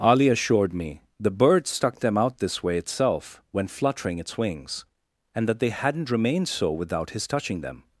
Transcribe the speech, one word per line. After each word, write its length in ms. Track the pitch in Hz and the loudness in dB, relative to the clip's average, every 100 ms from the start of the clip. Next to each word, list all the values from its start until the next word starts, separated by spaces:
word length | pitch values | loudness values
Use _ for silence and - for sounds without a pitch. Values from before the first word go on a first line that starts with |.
Ali 280 | 104 131 139 | 6 6 6
assured 440 | 117 - 110 98 | 4 2 2 2
me 280 | 87 80 71 _ _ | -2 -6 -10 _ _
the 100 | 104 | -2
bird 380 | 95 131 185 - | 4 6 6 2
stuck 320 | - 147 - | -2 -2 0
them 180 | 120 104 | 0 2
out 220 | 127 - | 2 0
this 240 | 92 - | -4 -2
way 120 | 87 87 | -2 -2
itself, 600 | - - 131 80 - - _ | -4 -2 0 0 -6 -20 _
when 160 | 98 95 | -4 -4
fluttering 500 | - 139 135 98 85 | -2 -2 -2 -6 -6
its 180 | 82 | -6
wings, 480 | - 110 78 65 - - _ _ _ _ | -4 -4 -4 -10 -14 -14 _ _ _ _
and 120 | 113 113 | -2 -2
that 120 | 113 | 0
they 100 | 120 | -2
hadn't 400 | - 139 151 139 | 0 -4 -2 -2
remained 380 | 113 117 170 185 | 0 0 0 -2
so 240 | - 87 | -2 -2
without 400 | 80 87 85 80 | -2 -4 -4 -4
his 160 | 110 - | -8 -4
touching 340 | 143 - 92 | -6 -4 -6
them. 220 | 67 64 _ _ | -8 -12 _ _